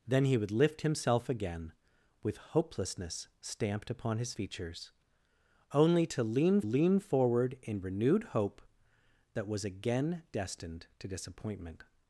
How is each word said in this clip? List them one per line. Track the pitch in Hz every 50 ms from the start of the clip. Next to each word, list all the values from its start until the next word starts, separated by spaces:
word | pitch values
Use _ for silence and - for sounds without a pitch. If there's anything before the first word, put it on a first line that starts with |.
| _
Then | - 127 135 139
he | 135 131
would | 113 104 95
lift | 104 113 139 156 - -
himself | - 156 156 - - 135 120 120 - -
again, | 131 107 101 90 85 82 82 82 - _ _ _ _ _ _ _ _ _ -
with | 107 104
hopelessness | - - - - 151 165 165 - - 95 - - - 139 - - - - _ _ _
stamped | - - - _ 117 104 101 107 - -
upon | 117 - - 117 110
his | 110 123 123
features, | - - 98 - - - 92 82 82 - - - _ _ _ _ _ _ _ _ _ _ _ _ _ _ _ _
only | - 139 156 165 175 170 165
to | 160 - -
lean | 120 110 113 135 156 180 196 208
lean | 190 107 117 135 160 180 196 196
forward | 190 - 147 131 127 123 120 120 123 127 127 -
in | - - 107 98
renewed | 90 95 95 98 113 127 175 220 -
hope | - - 120 101 98 - - - - _ _ _ _ _ _ _ _ _ _ _ _ _
that | 120 101 101
was | 107 101 101
again | 101 92 95 101 120 117 127 143 160 175 165 165 _
destined | - 113 95 87 - - - 85 82 85 - _ _ _
to | - 98
disappointment. | 95 85 - 92 87 - - 107 104 - 82 82 80 - - _ _ _ _